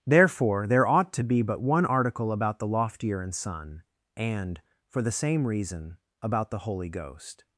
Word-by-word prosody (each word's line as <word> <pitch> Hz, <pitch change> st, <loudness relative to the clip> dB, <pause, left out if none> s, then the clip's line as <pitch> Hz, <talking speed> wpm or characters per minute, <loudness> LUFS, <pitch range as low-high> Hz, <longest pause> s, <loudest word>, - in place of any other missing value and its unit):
Therefore 130 Hz, -, +5 dB
there 125 Hz, +2 st, +5 dB
ought 180 Hz, +3 st, +4 dB
to 120 Hz, -, -1 dB
be 120 Hz, 0 st, +2 dB
but 110 Hz, -, -3 dB
one 155 Hz, +8 st, +3 dB
article 125 Hz, -5 st, +1 dB
about 105 Hz, 0 st, -1 dB
the 105 Hz, -, -4 dB
Loftier 110 Hz, -2 st, -2 dB
and 90 Hz, 0 st, -7 dB
Son, 80 Hz, -4 st, -8 dB, 0.3 s
and, 100 Hz, -7 st, -5 dB, 0.3 s
for 125 Hz, -, -3 dB
the 120 Hz, -, -1 dB
same 150 Hz, +4 st, 0 dB
reason, 90 Hz, -6 st, -6 dB, 0.2 s
about 110 Hz, -1 st, -2 dB
the 110 Hz, -, -5 dB
Holy 95 Hz, -5 st, -6 dB
Ghost. 80 Hz, -6 st, -12 dB
110 Hz, 175 wpm, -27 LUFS, 95-125 Hz, 0.3 s, Therefore